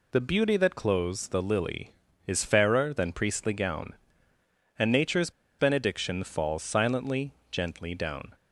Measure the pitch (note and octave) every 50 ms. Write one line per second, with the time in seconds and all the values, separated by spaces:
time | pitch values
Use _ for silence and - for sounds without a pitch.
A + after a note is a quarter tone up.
0 | _ _ - B2+ B2 B2+ E3+ G#3 A3+ G#3+ G#3+ F#3+ F#3 F3+ - - - A2 G2 F#2
1 | F2 F2+ F2+ G2 - - - F#2 F#2 G2 G#2+ G2 E2+ - - - - - _ _
2 | _ _ _ _ _ - F#2+ - - - - G#2+ G#2 G#2 A2+ B2+ C#3 D3+ C#3+ -
3 | F2+ F2 - - A2+ G#2 - - - A2 G#2 G2+ G2+ F#2 D#2 D#2 - - - _
4 | _ _ _ _ _ _ _ _ _ _ _ _ _ _ _ - A#2 A2 A#2+ C#3
5 | D#3+ - - F3+ E3+ - _ _ _ _ _ _ C#3+ C#3 C#3 C#3 A#2+ G2+ F#2 -
6 | - - F2 F#2 F#2 - - - D#2 D2+ D#2 D#2+ - - - G#2+ A2 A#2+ B2+ B2+
7 | B2+ C3+ C3 C3 C#3 C#3 _ _ _ _ - - F2+ E2+ D#2+ - - E2+ F2 E2+
8 | E2+ D#2 C#2+ C2+ - - - _ _ _